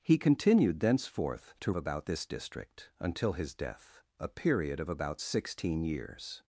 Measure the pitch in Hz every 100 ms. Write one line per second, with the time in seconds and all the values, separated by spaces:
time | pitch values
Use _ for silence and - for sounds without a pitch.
0 | - 160 160 143 202 226 110 78 107 131
1 | - - 73 60 - _ - 87 73 73
2 | - 82 - 57 - - 50 - - _
3 | 87 85 113 82 76 - 65 - - -
4 | _ _ 80 - 175 120 73 69 80 76
5 | 73 76 - 120 - - 90 80 82 73
6 | 53 - - - _